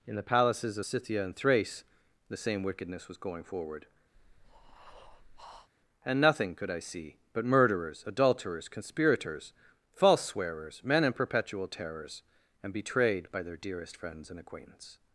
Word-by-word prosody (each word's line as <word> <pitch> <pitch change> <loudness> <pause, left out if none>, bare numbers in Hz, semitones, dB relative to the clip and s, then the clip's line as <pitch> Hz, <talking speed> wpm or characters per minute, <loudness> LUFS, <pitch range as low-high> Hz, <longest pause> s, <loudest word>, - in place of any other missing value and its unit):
In 105 - -8
the 105 - -5
palaces 120 -1 +3
of 100 - -5
Scythia 110 -3 -3
and 90 -2 -8
Thrace 60 - +2 0.5
the - - -8
same 100 -3 -3
wickedness 95 -2 -7
was - - -14
going - - -9
forward; 75 -1 -9 2.2
and 130 +2 0
nothing 150 - +5
could - - -7
I - - -4
see 80 -5 -11
but 115 - -3
murderers, 105 - +4
adulterers, 125 -7 +1
conspirators, - - 0 0.4
false - - +6
swearers, 80 -1 -7
men 150 +4 +4
in 130 - +4
perpetual 105 -6 -2
terrors, 80 -2 -10 0.4
and 100 0 -9
betrayed 105 -4 +1
by 95 -2 -5
their 85 -1 -11
dearest 90 -3 -9
friends 80 -1 -12
and 85 -2 -13
acquaintance. - - -17
100 Hz, 145 wpm, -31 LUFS, 85-120 Hz, 2.2 s, false